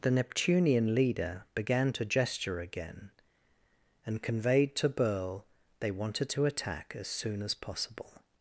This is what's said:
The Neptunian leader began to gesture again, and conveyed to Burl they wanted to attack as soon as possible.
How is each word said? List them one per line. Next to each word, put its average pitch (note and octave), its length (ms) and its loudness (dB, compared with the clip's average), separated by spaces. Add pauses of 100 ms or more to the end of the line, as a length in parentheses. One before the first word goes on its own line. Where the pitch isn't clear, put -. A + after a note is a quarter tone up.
The C3 100 2
Neptunian B2+ 840 4
leader G2+ 600 0
began B2+ 380 2
to A#2 120 -2
gesture G2 560 -2
again, F2 500 -10 (960)
and A2 160 -4
conveyed B2+ 540 2
to D3+ 140 2
Burl G2 560 -2 (340)
they G#2+ 120 -2
wanted G#2+ 380 -2
to C#3 160 0
attack G2+ 520 -4
as G#2+ 100 -10
soon G#2 340 -4
as G#2 140 -4
possible. - 580 -10 (280)